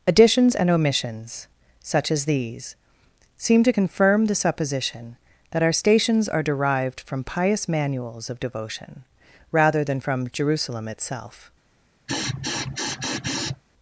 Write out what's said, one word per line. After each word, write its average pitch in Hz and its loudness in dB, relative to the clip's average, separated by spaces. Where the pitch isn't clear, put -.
Additions 226 6
and 175 2
omissions 123 -2
such - 0
as 143 -2
these 120 -4
seem 226 4
to 247 4
confirm 202 2
the 202 0
supposition 131 -4
that 165 0
our 165 2
Stations 220 4
are 156 -2
derived 139 0
from 135 -6
pious 196 -2
manuals 131 -4
of 120 -8
devotion 113 -8
rather 156 4
than 139 -2
from 127 -2
Jerusalem 143 -2
itself. 113 -12